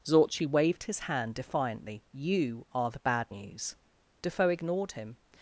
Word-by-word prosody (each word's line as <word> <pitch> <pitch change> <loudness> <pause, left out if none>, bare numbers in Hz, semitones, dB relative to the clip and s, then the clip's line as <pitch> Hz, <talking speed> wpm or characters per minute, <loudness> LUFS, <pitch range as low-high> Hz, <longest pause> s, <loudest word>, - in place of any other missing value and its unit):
Zorchi 155 0 +6
waved 155 +4 +4
his 215 -4 -3
hand 115 -4 -2
defiantly. 115 -4 -3
"You 135 -5 -1
are 125 -2 +1
the - - -13
bad 120 -4 +1
news." 100 0 -7 0.5
Defoe 180 +1 +3
ignored 175 +3 -1
him. 110 +1 -11
135 Hz, 145 wpm, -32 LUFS, 115-170 Hz, 0.5 s, Zorchi